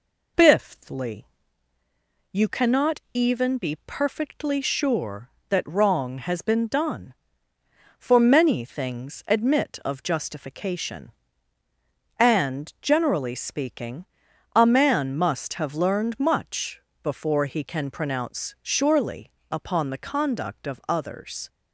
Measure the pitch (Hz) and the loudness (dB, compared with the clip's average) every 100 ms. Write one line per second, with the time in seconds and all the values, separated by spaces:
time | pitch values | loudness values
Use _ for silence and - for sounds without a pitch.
0 | _ _ _ - 330 170 - - - 135 | _ _ _ 6 8 8 0 -20 -12 -6
1 | 123 117 _ _ _ _ _ _ _ _ | -6 -8 _ _ _ _ _ _ _ _
2 | _ _ _ 185 214 - 240 262 302 - | _ _ _ 0 0 2 2 4 2 -2
3 | _ 247 240 240 254 262 160 151 - - | _ -2 0 2 0 0 -2 -6 -10 -2
4 | 285 - 302 - 294 285 269 - 285 220 | -2 -2 -8 -4 -2 -2 -2 -2 0 0
5 | 110 101 120 _ _ 190 - 175 208 165 | -2 -8 -12 _ _ -2 0 2 2 2
6 | 127 131 175 180 - 226 226 277 320 135 | -2 -6 -4 -4 0 0 2 0 -2 -4
7 | 90 - _ _ _ _ _ _ _ _ | -10 -20 _ _ _ _ _ _ _ _
8 | - 247 240 277 339 160 120 - 127 120 | 4 6 8 6 6 2 -4 -6 -4 -6
9 | 131 - - 107 117 285 - - - 135 | -10 -12 -10 -4 0 0 -2 -6 -8 -8
10 | - 160 - 143 139 - 196 180 - 87 | -4 -4 -4 -12 -14 -8 -6 -6 -8 -10
11 | - _ _ _ _ _ _ _ _ _ | -14 _ _ _ _ _ _ _ _ _
12 | _ - 240 214 139 131 151 _ - 302 | _ 2 4 4 0 -4 -8 _ 0 2
13 | 320 170 127 127 - - 131 - 120 131 | 2 0 -2 -6 -8 -6 -6 -6 -10 -10
14 | - _ _ _ _ 226 233 247 285 185 | -14 _ _ _ _ 4 4 4 4 2
15 | 139 139 175 135 - - 147 151 180 202 | 0 0 0 -2 -8 -6 -4 0 0 0
16 | 233 220 285 311 - - - - _ _ | -2 -2 0 0 -4 -10 -10 -12 _ _
17 | 151 - 156 147 143 160 143 160 139 - | -6 -4 0 0 0 -4 -6 -6 -6 -6
18 | 143 131 120 - - - - - 285 311 | -4 -4 -6 -8 -12 -12 -6 0 2 2
19 | 165 85 113 _ _ 160 - 175 139 135 | 0 -8 -14 _ _ -8 -2 -2 -2 -6
20 | - 285 294 208 104 - 147 131 - 165 | -6 -4 -2 -2 -6 -8 -10 -8 -4 -4
21 | 135 - - - - _ _ | -4 -14 -12 -14 -14 _ _